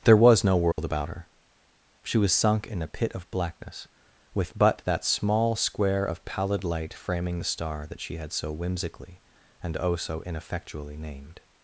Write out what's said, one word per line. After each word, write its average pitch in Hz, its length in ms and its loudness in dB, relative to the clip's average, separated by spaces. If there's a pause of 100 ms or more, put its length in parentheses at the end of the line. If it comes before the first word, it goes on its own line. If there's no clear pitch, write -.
There 110 140 10
was 117 260 8
no 95 140 4
world 85 260 0
about 76 260 -4
her. 82 180 -10 (760)
She - 140 -2
was 101 140 4
sunk 107 360 2
in 92 140 -4
a 80 60 -2
pit - 260 -2
of - 180 -10
blackness, - 580 -6 (440)
with 95 240 -2
but 107 280 4
that 85 180 0
small 110 520 0
square 98 500 0
of - 180 -4
pallid 98 400 -2
light 82 300 -4
framing 87 460 -2
the 85 80 -4
star 78 420 -4
that 76 140 -12
she - 160 -8
had 78 160 -8
so 78 200 -4
whimsically 87 720 -6 (400)
and 82 160 -4
oh, 87 160 2
so 82 320 -6
ineffectually 78 720 -8
named. 76 440 -12 (240)